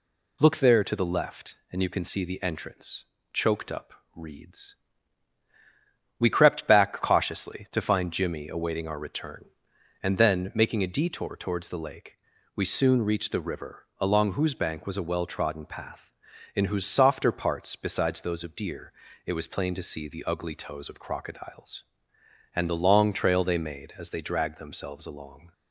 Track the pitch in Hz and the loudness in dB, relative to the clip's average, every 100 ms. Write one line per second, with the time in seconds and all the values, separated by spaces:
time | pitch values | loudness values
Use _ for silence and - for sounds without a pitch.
0 | _ _ _ _ 151 - 131 113 101 98 | _ _ _ _ 4 8 6 6 4 0
1 | 87 87 80 - - - _ 95 92 95 | 0 0 -4 -10 -18 -18 _ -2 -2 -2
2 | 85 101 87 92 92 80 - - - - | -2 -2 -4 -4 -4 -6 -10 -10 -10 -10
3 | _ _ _ - 110 107 - 80 - - | _ _ _ 0 2 2 -2 -8 -8 -20
4 | _ 85 80 73 82 - - - _ _ | _ -12 -12 -12 -16 -14 -14 -16 _ _
5 | _ _ _ _ _ _ _ _ _ _ | _ _ _ _ _ _ _ _ _ _
6 | _ _ 120 - 147 - - 107 98 - | _ _ 2 8 6 6 6 8 8 0
7 | - 90 - 82 - - 101 - - 95 | 2 2 2 -6 -6 -10 -4 -4 2 2
8 | 90 - 92 80 78 82 82 82 80 76 | 2 -2 -2 -2 -6 -4 -2 -4 -6 -8
9 | 73 - 76 - - _ _ _ _ _ | -8 -10 -12 -14 -18 _ _ _ _ _
10 | 98 95 113 92 95 110 95 107 92 - | -2 4 4 4 -2 2 2 2 -2 0
11 | 170 - 80 - - 87 - 87 78 78 | -2 -4 -8 -6 -6 -6 -6 -8 -8 -10
12 | - _ _ _ _ - 95 - 135 127 | -20 _ _ _ _ -2 0 2 4 4
13 | 104 107 - 98 80 76 67 - _ _ | 2 -2 -2 -4 -4 -8 -10 -14 _ _
14 | 98 104 104 92 156 131 82 80 - 95 | 2 4 2 0 -2 0 -4 -4 -6 -6
15 | 85 87 87 - 78 78 - - 85 - | -2 -2 -2 -2 -4 -4 -10 -12 -12 -18
16 | - _ - - - - 95 101 - - | -20 _ -20 -20 -8 -2 0 0 0 4
17 | 131 - 120 - - 71 - - 90 - | 4 4 0 0 -4 -2 -4 -2 -2 0
18 | 82 85 87 85 87 - 98 71 69 _ | 0 -2 -4 -6 -8 -6 -8 -8 -14 _
19 | - - - 82 - - 92 90 - 80 | -20 -14 -6 -4 -2 -2 -2 -2 -2 -4
20 | 76 82 - 82 85 76 - 73 71 73 | -6 -6 -4 -4 -4 -8 -10 -8 -10 -12
21 | - 73 - - - - - - _ _ | -8 -8 -8 -12 -14 -14 -14 -14 _ _
22 | _ _ _ _ _ 87 87 85 90 104 | _ _ _ _ _ -4 -2 2 6 6
23 | 107 98 98 90 90 87 80 71 73 - | 6 2 2 2 2 0 -2 -8 -14 -12
24 | 85 82 78 85 78 76 78 73 71 73 | -8 -8 -4 -2 -4 -6 -10 -8 -10 -10
25 | 82 73 71 69 87 _ _ | -10 -10 -14 -18 -20 _ _